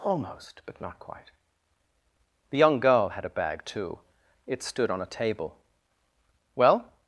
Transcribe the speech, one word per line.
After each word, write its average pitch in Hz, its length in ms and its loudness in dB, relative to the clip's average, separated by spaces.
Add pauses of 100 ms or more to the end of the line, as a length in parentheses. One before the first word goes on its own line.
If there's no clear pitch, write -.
"Almost, - 600 -6
but - 160 -16
not - 180 -12
quite. - 320 -18 (1160)
The 135 80 -4
young 151 220 4
girl 120 300 4
had 92 160 -10
a 90 40 -8
bag 80 360 -6
too. - 340 -10 (480)
It - 160 -8
stood 117 260 -2
on 92 120 -4
a 90 40 -4
table" 87 500 -6 (1000)
"Well?" 147 360 4 (160)